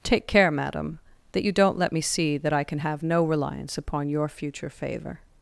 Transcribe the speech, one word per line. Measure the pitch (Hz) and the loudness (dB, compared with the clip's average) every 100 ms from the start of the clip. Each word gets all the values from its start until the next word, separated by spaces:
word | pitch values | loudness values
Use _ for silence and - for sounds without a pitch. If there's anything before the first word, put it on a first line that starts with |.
Take | - 233 - | 2 0 4
care, | 208 180 | 4 6
Madam, | 143 139 - 151 160 - - _ | 2 -4 -4 -8 -10 -18 -20 _
that | - | -2
you | 202 | 0
don't | 190 196 - | 4 4 4
let | 180 | 0
me | 160 | 0
see | - - 156 147 | -2 -2 0 0
that | 151 | 0
I | 147 | 0
can | 143 147 | 0 -4
have | 151 147 | -4 -4
no | 165 170 | 0 2
reliance | 160 156 139 135 131 - | 4 2 0 -6 -8 -8
upon | - 151 143 | -4 -4 -2
your | 147 151 | -2 -2
future | - 147 - 147 | -4 -8 -8 -12
favour. | - 139 - - 175 - _ | -8 -6 -6 -8 -14 -18 _